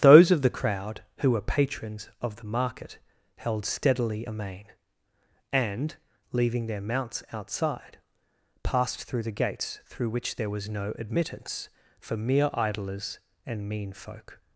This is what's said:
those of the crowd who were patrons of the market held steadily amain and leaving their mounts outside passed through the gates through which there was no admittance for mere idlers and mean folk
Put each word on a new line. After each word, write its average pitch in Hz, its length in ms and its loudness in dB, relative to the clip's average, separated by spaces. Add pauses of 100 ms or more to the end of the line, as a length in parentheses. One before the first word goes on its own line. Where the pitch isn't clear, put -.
those 160 300 12
of 156 100 4
the 131 80 2
crowd 104 540 -4 (140)
who 139 120 2
were 113 120 2
patrons 110 680 -2 (120)
of 110 160 -4
the 110 100 -10
market 120 500 -4 (380)
held 110 320 -4
steadily 117 580 0
amain 101 440 -8 (840)
and 123 460 -2 (360)
leaving 120 340 0
their 104 160 -6
mounts 117 400 -4 (100)
outside - 640 -6 (680)
passed - 420 -2
through 120 180 -4
the 110 80 -4
gates 110 560 -6
through 117 240 -4
which - 260 -6
there 107 140 -4
was 104 180 -6
no 104 300 -4
admittance - 720 -6 (280)
for - 160 -6
mere 131 380 0
idlers 101 680 -6 (260)
and 104 240 -6
mean 101 240 -6
folk - 440 -16 (160)